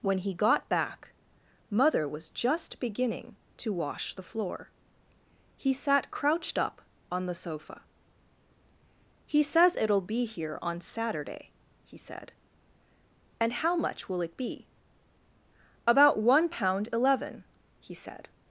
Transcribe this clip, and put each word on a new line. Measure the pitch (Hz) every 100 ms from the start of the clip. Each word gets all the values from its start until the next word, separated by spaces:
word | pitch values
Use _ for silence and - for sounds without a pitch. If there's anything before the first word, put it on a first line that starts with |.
When | 196 190
he | 190
got | 175 208 285 -
back, | 170 147 - - _ _ _ _ _ _
mother | 202 294 214 147
was | 151 -
just | - 240 339 - -
beginning | 240 208 247 185 - - _ -
to | 226
wash | 180 143 - -
the | -
floor. | 185 220 190 - - _ _ _ _ _ _ _ _
He | _ 269
sat | 262 - 277 -
crouched | - 285 330 - -
up | 147 - _ _ _
on | 180 180
the |
sofa. | 175 175 156 - - _ _ _ _ _ _ _ _ _ _ _ _ _ _ _
"He | 294
says | 294 330 359
it'll | 359 214 202
be | 180 226
here | 233 - 156 156
on | 170 170
Saturday," | - - 226 170 - - - _ _ _
he | _ -
said. | - - - _ _ _ _ _ _ _ _ _ _ _
"And | 233
how | 247 330
much | 349 - - -
will | 180
it | 165
be?" | - 247 - - _ _ _ _ _ _ _ _ _ _ _
"About | - 240 285 -
one | 214 277 330
pound | - 190 190 214
eleven," | 233 262 262 120 - - _ _ _
he | -
said. | - - - - _ _